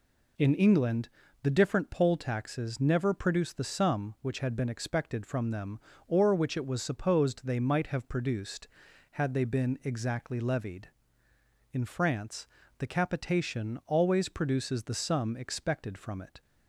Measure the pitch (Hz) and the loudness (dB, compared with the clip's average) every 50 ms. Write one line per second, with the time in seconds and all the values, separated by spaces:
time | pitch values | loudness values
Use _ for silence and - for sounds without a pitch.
0 | _ _ _ _ _ _ _ - 151 135 151 180 190 208 208 156 127 117 113 117 | _ _ _ _ _ _ _ 2 4 4 6 6 6 6 6 6 4 2 0 -2
1 | 117 - _ _ _ _ _ _ - 143 139 185 196 - - 196 160 - - - | -2 -6 _ _ _ _ _ _ -2 2 6 6 4 6 4 0 0 -2 2 4
2 | 180 175 170 156 - 135 117 110 - - - - 117 113 113 110 135 143 165 175 | 4 4 4 2 -2 -4 -4 -4 -4 -6 -6 -6 -6 -6 -2 2 2 4 4 4
3 | 170 202 196 _ - 185 165 175 170 - - - 131 - - - 196 180 127 101 | 4 2 0 _ 0 2 2 2 0 -2 -4 -8 -6 -6 0 0 2 2 2 0
4 | 101 107 110 _ - 131 127 - 135 131 117 113 127 120 117 - - - - 165 | -4 -8 -10 _ -6 -6 -4 -2 -4 -4 -2 -2 -2 -4 -4 -6 -8 -2 -2 -4
5 | 151 _ - 113 101 - - 131 117 117 110 104 98 98 104 113 _ - - - | -2 _ -6 -6 -6 -4 -4 -2 0 0 -2 -4 -4 -8 -10 -12 _ -20 -20 -20
6 | _ - 170 180 202 208 202 170 160 143 - 170 135 131 131 120 - - - - | _ 0 2 4 6 6 4 4 2 0 -2 -6 -4 -4 -4 -4 -4 -6 -6 -2
7 | - 185 185 160 143 135 123 - - 127 127 120 123 131 143 156 156 - 143 131 | 0 2 4 4 4 2 0 -4 -4 -4 -2 0 2 2 2 0 0 -2 -4 -4
8 | 113 _ - 127 120 135 123 101 98 - - - - - _ - - - - - | -4 _ -6 -2 -2 -2 -2 -2 -4 -8 -12 -14 -14 -18 _ -20 -20 -20 -20 -20
9 | _ _ _ - 147 139 127 131 131 120 123 131 127 123 131 - - 139 123 110 | _ _ _ -4 -2 0 0 0 0 2 2 0 2 0 0 -2 -4 -6 -4 -2
10 | 113 127 120 117 _ - 127 120 117 123 127 127 104 104 90 95 107 - _ _ | -2 -2 -2 -4 _ -6 -4 -2 0 0 0 0 -2 -6 -10 -10 -16 -20 _ _
11 | _ _ _ _ _ _ _ _ _ _ _ _ _ _ - 127 120 - - - | _ _ _ _ _ _ _ _ _ _ _ _ _ _ -4 -4 -4 -4 -2 0
12 | 175 170 127 104 104 107 - - - _ _ _ - _ _ _ 139 - - 175 | 0 2 2 0 -4 -8 -12 -14 -14 _ _ _ -20 _ _ _ -8 -4 0 -2
13 | 180 - - - - - 180 180 160 - - 117 107 110 117 - _ - 151 160 | 0 0 -2 -6 -2 0 0 0 0 -2 -4 -4 -4 -4 -6 -8 _ 0 2 2
14 | 175 180 185 190 180 - _ - 170 139 131 131 - - 135 117 - - 117 - | 4 4 4 2 0 -2 _ -4 0 0 0 0 0 -2 -4 -4 -4 -4 -6 -6
15 | - - 170 143 117 110 113 127 127 - - - _ 165 151 - - 107 98 - | -2 0 0 0 0 -2 -4 -6 -8 -10 -10 -6 _ -4 -4 -4 -6 -10 -10 -10
16 | - 113 101 92 90 - _ - _ _ _ _ _ | -10 -8 -8 -8 -10 -12 _ -20 _ _ _ _ _